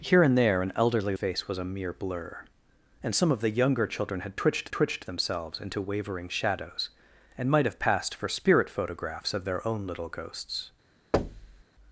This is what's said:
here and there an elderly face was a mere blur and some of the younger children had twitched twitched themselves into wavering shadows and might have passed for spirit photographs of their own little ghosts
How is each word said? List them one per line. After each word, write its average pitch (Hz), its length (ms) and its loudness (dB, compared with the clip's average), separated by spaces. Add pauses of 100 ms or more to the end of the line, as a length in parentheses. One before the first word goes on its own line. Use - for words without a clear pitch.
here 180 200 8
and 131 120 8
there 104 280 6
an 95 120 -2
elderly 113 400 2
face 95 340 -2
was 95 120 -4
a 90 60 -4
mere 92 280 -4
blur 90 520 -6 (580)
and 113 120 -2
some 170 160 4
of 113 120 0
the 113 80 2
younger 120 360 2
children 101 340 -4
had 98 140 -10
twitched - 360 0
twitched - 360 -2
themselves 85 560 -6
into 101 180 -4
wavering 98 480 -4
shadows 87 640 -2 (480)
and 127 120 0
might 147 160 6
have 107 140 -2
passed - 340 2
for - 140 -6
spirit 151 420 4
photographs 85 640 -6
of 95 120 -4
their 92 200 -2
own 110 220 -2
little 85 220 -6
ghosts - 640 -10 (1200)